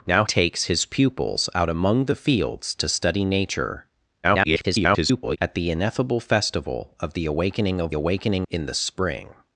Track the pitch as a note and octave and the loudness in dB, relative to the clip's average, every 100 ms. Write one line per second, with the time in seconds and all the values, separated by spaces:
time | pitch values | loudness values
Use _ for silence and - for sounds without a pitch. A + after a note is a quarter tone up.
0 | - F2+ G#2+ - F2 - - E2+ - - | 2 2 4 2 2 0 -2 -2 0 2
1 | C3+ - A1 G1+ - F2+ E2+ E2 F#2 A#2+ | 2 2 -4 -2 -2 0 0 2 2 2
2 | C3+ - - A#2+ C2+ - - - - - | 2 0 2 2 0 -4 -10 -4 -4 0
3 | F2 F#2+ F#2+ F#2+ F#2+ - A#1 C#2+ _ _ | 0 0 0 0 0 -4 -4 -6 _ _
4 | _ _ E2+ F#2+ F2 D#2+ - F#2 F2 G2+ | _ _ 2 4 4 2 0 0 2 2
5 | D#2+ B2+ - - E2+ - E2+ E2 G#2 - | 2 0 -2 -2 -2 0 -2 0 -2 -2
6 | B2+ A#2+ - A2 - - C#2 B1 G#1+ _ | -2 -4 0 0 0 -4 -4 -6 -8 _
7 | D#2 F2+ D#2 D2+ F#2 G#2+ G2+ F#2 E2 D2+ | -6 -4 -2 0 0 0 0 0 -2 0
8 | D#2+ G2 A2+ F#2 F#2 F2 C#2+ - - - | 0 0 0 0 -2 -4 -4 -4 -6 -2
9 | F#2 D2 F#2+ - _ | -2 -2 -10 -20 _